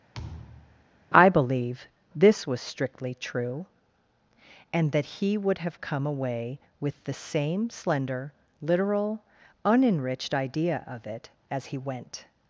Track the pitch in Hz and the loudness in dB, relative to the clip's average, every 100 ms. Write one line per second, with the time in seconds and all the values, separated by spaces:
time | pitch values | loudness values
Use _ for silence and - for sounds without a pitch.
0 | _ - - 80 - - - _ _ _ | _ -14 -12 -14 -16 -20 -20 _ _ _
1 | _ 170 190 180 123 131 120 123 - _ | _ 8 8 6 2 -2 -4 -8 -14 _
2 | _ 147 196 220 - 123 - - 135 - | _ 6 6 6 -2 -4 -6 -4 -4 -4
3 | 127 123 - 127 123 135 185 _ _ _ | -8 -8 -6 -4 -4 -6 -12 _ _ _
4 | _ _ _ _ - - _ 170 156 151 | _ _ _ _ -20 -20 _ 0 2 2
5 | 139 - 196 208 196 190 165 - - 143 | -2 -2 0 2 0 0 -4 -8 -4 -2
6 | 147 143 131 117 117 139 _ _ 143 - | -2 -2 -2 -4 -6 -8 _ _ -6 -4
7 | - - - 156 147 185 233 - - 147 | -8 -8 -2 -2 0 -2 -4 -4 -2 0
8 | 131 127 143 _ _ _ 143 175 196 208 | 0 -4 -8 _ _ _ 0 0 2 0
9 | 208 220 _ _ - _ 202 240 262 170 | -2 -6 _ _ -20 _ 2 4 4 2
10 | 127 127 - 143 135 156 170 143 - 123 | 0 -4 -2 -2 -2 -2 0 -2 -6 -12
11 | 107 113 - _ _ 135 - 135 131 127 | -10 -12 -14 _ _ -8 -6 -8 -6 -10
12 | - - - _ | -12 -16 -16 _